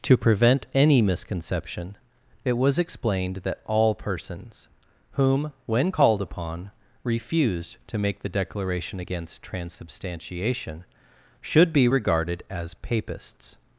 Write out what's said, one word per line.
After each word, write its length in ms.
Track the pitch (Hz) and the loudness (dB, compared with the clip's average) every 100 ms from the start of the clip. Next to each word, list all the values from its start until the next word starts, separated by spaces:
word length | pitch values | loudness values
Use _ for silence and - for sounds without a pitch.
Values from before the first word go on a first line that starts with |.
To 140 | - 127 | 4 4
prevent 480 | 117 101 117 135 - | 6 4 4 4 0
any 300 | 135 151 135 | 4 6 6
misconception 920 | 101 90 - 90 - 87 - - 87 101 _ _ _ - | 4 0 -2 -6 -2 -4 -4 -10 -10 -12 _ _ _ -6
it 100 | 127 | -2
was 260 | 120 135 139 | 2 2 2
explained 640 | 170 - 113 95 92 92 | -2 -2 0 0 -2 -2
that 160 | 92 - - | -4 -6 -2
all 260 | 107 110 | 2 2
persons, 720 | 104 - 90 - 87 113 - - _ _ _ _ | 2 -4 -6 -6 -10 -12 -16 -18 _ _ _ _
whom, 400 | - 135 139 151 _ - | 0 2 2 -2 _ -2
when 240 | 113 175 | 0 0
called 320 | - 131 104 | 4 4 4
upon, 500 | 95 - 82 85 98 _ _ _ | -2 -6 -6 -6 -10 _ _ _
refused 720 | 120 117 - 165 131 87 85 - - | -4 -4 -2 0 2 0 -6 -12 -6
to 100 | 107 | -2
make 240 | 101 101 | -2 -2
the 80 | 98 | -4
Declaration 720 | 98 95 104 95 90 - 95 | -2 -2 -4 -2 -2 -4 -8
against 440 | 87 87 82 - | -4 -6 -6 -12
Transubstantiation, 1400 | - 92 87 - 82 - 90 85 - 87 104 127 - 80 - _ _ _ _ _ | -8 -8 -6 -8 -10 -8 -8 -8 -8 -4 -2 -2 -6 -10 -14 _ _ _ _ _
should 320 | - 151 175 | 2 4 6
be 160 | 156 120 | 4 4
regarded 560 | 131 104 82 82 87 - | 2 2 0 0 -6 -6
as 240 | 92 85 | -8 -8
Papists. 840 | - - 113 - 85 - - - - _ | -10 -4 -4 -2 -10 -10 -12 -16 -16 _